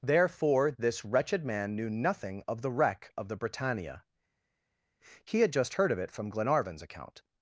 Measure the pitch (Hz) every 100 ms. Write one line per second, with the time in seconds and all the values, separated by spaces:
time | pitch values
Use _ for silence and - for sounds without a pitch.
0 | 127 160 180 - 156 131 147 131 117 113
1 | 104 123 151 196 139 104 101 104 113 110
2 | 147 202 95 120 - 117 131 123 139 95
3 | - - 101 101 113 - 131 113 80 65
4 | _ _ _ _ _ _ _ _ _ _
5 | - - - 220 214 139 123 - 190 95
6 | 95 - 107 107 113 151 95 80 82 -
7 | 60 - _ _